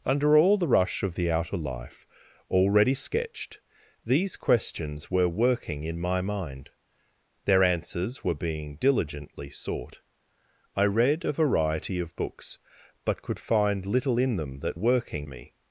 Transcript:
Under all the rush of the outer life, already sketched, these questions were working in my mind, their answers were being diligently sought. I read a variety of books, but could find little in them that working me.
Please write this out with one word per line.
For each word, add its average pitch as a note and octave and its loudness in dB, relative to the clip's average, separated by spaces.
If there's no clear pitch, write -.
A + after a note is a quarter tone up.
Under D3 4
all F#3+ 6
the F3+ -2
rush G2+ 4
of F#2 -2
the E2+ 0
outer E2 0
life, B1+ -6
already G2+ 4
sketched, - -6
these E3 0
questions D#2 -2
were F2+ 2
working F2+ 0
in E2 -4
my F2+ -2
mind, F2+ -6
their F#2+ 4
answers F2+ -2
were F2 2
being D2+ -4
diligently D2+ -2
sought. D2+ -6
I G2 2
read B2 0
a D3+ -2
variety F2+ 0
of E2 -4
books, - -6
but G#2 -2
could - -6
find G#2 0
little A#2+ 0
in B2+ 0
them C#2 -4
that E2 -4
working F#2 -2
me. B1+ -14